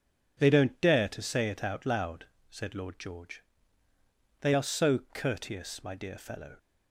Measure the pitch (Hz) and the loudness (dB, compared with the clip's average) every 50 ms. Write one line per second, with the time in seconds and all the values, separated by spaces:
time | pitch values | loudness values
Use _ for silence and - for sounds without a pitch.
0 | _ _ _ _ _ _ _ _ 147 143 139 147 139 120 - _ - 175 156 123 | _ _ _ _ _ _ _ _ 4 6 8 8 6 4 2 _ 4 6 6 6
1 | 104 95 - - 101 - - 131 113 107 98 - - 101 98 - - 135 120 107 | 4 0 -4 -8 -8 -4 -2 -2 -2 -2 -4 -4 -6 -6 -6 -4 -2 -2 -2 -2
2 | 90 82 85 - - _ _ _ _ _ - - 110 98 - 98 92 92 92 _ | -2 -4 -6 -12 -18 _ _ _ _ _ -12 -10 -10 -8 -6 -8 -8 -8 -10 _
3 | - 98 87 87 87 - - - _ _ _ _ _ _ _ _ _ _ _ _ | -14 -12 -12 -14 -14 -16 -18 -20 _ _ _ _ _ _ _ _ _ _ _ _
4 | _ _ _ _ _ _ _ _ - 147 143 139 139 - - - 165 151 135 123 | _ _ _ _ _ _ _ _ 0 2 2 2 2 -2 -2 2 2 4 2 2
5 | - _ _ - - 139 110 - - - 107 92 87 - - - - 101 95 92 | 0 _ _ -4 -2 -2 -2 -2 -6 -10 -10 -10 -10 -12 -14 -12 -10 -10 -10 -8
6 | 101 95 95 - - - 113 - 76 71 67 _ _ _ _ _ _ _ | -8 -10 -10 -12 -12 -12 -12 -12 -12 -18 -18 _ _ _ _ _ _ _